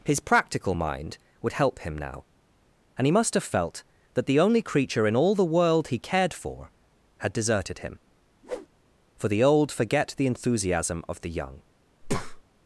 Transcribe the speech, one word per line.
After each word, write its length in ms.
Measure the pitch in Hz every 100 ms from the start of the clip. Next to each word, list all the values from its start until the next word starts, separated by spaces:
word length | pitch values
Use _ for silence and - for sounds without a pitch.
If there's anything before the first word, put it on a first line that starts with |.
His 160 | - 143
practical 540 | - 233 - - -
mind 460 | 87 78 67 78 - _ _
would 100 | 117
help 260 | - 139 -
him 180 | 85 76
now, 280 | 71 67 _ _ _ _ _ _ _ -
and 100 | 135
he 60 |
must 220 | 196 233
have 100 | 202
felt 400 | - 101 85 - - _ _
that 120 | - 120
the 140 | 139
only 220 | 190 233
creature 440 | - 151 131 127 107
in 100 | 113
all 200 | 175 208
the 80 |
world 440 | 175 165 170 160 156
he 100 | 117
cared 360 | - 190 185
for 380 | - 73 64 67 _ _ _ _ _
had 140 | 104
deserted 480 | 113 107 107 - -
him, 200 | - - _ _ _ _ - - - _ _ _ _ _
for 120 | 110
the 140 | 104
old 280 | 135 151 151
forget 440 | - 113 143 - -
the 100 | 135
enthusiasm 800 | 117 127 117 95 85 82 85 -
of 120 | 87
the 100 | 90
young. 320 | 82 67 67 _ _ _ _ - - - - _ _